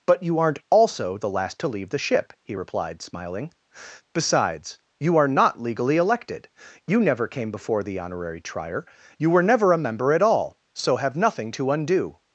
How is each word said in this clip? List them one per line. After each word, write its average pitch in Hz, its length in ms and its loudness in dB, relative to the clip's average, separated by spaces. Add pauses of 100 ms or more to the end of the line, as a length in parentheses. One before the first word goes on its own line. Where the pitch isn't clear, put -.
"But 175 160 4
you 170 160 0
aren't 160 200 2 (120)
also 131 480 4
the 107 100 -2
last 95 300 -4
to - 80 -4
leave 98 240 -6
the 147 80 -2
ship," - 340 -2 (100)
he 107 140 -10
replied, 85 480 -6
smiling. 92 500 -10 (640)
"Besides, 107 640 0 (220)
you 160 180 2
are 147 100 6
not 170 320 2
legally 120 380 0
elected. 202 520 -2 (380)
You 202 140 2
never 120 260 2
came 113 240 -6
before 104 320 -2
the 95 160 -6
Honorary 87 420 -8
Trier. 85 440 -8 (320)
You 160 140 2
were 175 120 6
never 208 300 4
a 170 40 4
member 127 360 0
at 170 100 2
all, 151 340 2 (180)
so 131 220 0
have 127 180 -4
nothing 156 360 -2
to 135 200 -2
undo. 147 460 -2 (160)